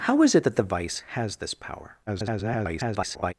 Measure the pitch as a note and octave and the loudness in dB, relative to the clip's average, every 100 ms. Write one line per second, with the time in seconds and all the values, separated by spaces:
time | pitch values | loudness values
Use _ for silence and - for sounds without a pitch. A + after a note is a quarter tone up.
0 | - C#4+ D4+ E3+ C3+ A2+ G2 F2+ F2 - | 2 6 6 6 4 2 0 -2 -2 -8
1 | - B2+ A2 - - - - - - - | -8 -6 -6 -6 -10 -10 -12 -14 -14 -14
2 | - G2 G#2+ G#2+ G#2 A#2+ G2 D#2+ A#2+ G2+ | -6 -4 -2 -2 -2 -2 -2 -2 -2 -2
3 | F#2 - F2+ | -4 -2 -4